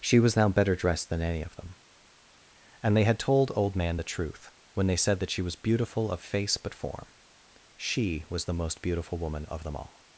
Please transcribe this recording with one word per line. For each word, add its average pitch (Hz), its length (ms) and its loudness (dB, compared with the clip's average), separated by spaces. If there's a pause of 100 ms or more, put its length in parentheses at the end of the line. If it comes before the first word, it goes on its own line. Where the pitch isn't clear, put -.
She - 180 6
was 117 160 4
now 107 140 6
better 98 260 4
dressed 87 340 0
than 82 120 -2
any 82 220 -2
of 82 120 -12
them, 90 200 -16 (1080)
and 107 140 4
they 107 80 6
had 113 140 4
told 135 360 4
Old 101 200 0
Man 85 220 0
the 80 80 -2
truth - 480 -8 (220)
when 98 140 2
they 92 80 4
said 95 240 2
that 95 100 -2
she - 120 -4
was 90 140 -4
beautiful 113 540 0
of 90 120 -4
face - 360 -4
but - 160 -8
form: - 340 -10 (680)
she 85 540 -2
was 87 160 -4
the 90 80 -2
most 85 280 -4
beautiful 85 360 -2
woman 78 280 -4
of 78 180 -10
them 78 120 -6
all. - 300 -14 (140)